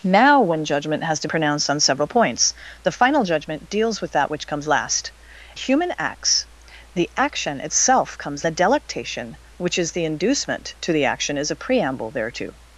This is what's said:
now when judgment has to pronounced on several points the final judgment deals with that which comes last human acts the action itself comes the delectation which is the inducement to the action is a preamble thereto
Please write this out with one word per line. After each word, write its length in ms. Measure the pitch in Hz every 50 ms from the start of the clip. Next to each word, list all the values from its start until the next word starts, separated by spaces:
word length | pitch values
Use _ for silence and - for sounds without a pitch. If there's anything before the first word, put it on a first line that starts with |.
| -
now 380 | 185 185 202 247 285 294 277
when 240 | 226 170 165 156 156
judgment 380 | 151 151 143 151 156 151 - 151
has 160 | 165 156 -
to 80 | -
pronounced 460 | 147 - 165 156 147 147 147 - -
on 80 | 143 147
several 300 | - - 135 135 147 151
points 440 | - 240 214 143 113 101 - - - - - - - -
the 80 | - 185
final 320 | - - 247 254 302 294
judgment 460 | 220 180 165 151 - - 156 - - -
deals 320 | - 208 220 226 214 -
with 100 | 180 160
that 180 | - 151 139 -
which 200 | 151 143 - -
comes 180 | 151 147 143
last 460 | 151 143 123 110 135 - - - - - - - - - - - - -
human 400 | - - - 262 294 349 359 - -
acts 480 | 156 135 - - - - - - - - - - - - - - - - -
the 160 | 180 170 - -
action 440 | - 254 294 - - - 160 143 127
itself 580 | - 165 - - - 254 262 240 147 - -
comes 280 | - - 156 143 143 -
the 60 | 165
delectation 880 | 160 - 180 196 269 302 - - - - 117 - - 120 120 113 - - - - -
which 240 | - 175 175 - 190
is 140 | 175 160 -
the 100 | 180 165
inducement 720 | 156 156 147 190 226 285 - - - 127 - - - - -
to 100 | - -
the 140 | 160 151 139
action 320 | 120 110 - - - 147
is 120 | 139 147 -
a 60 | 160
preamble 560 | - - - 254 240 175 135 135 123 117 110
thereto 440 | 151 131 110 117 - - 101 87 - - - - -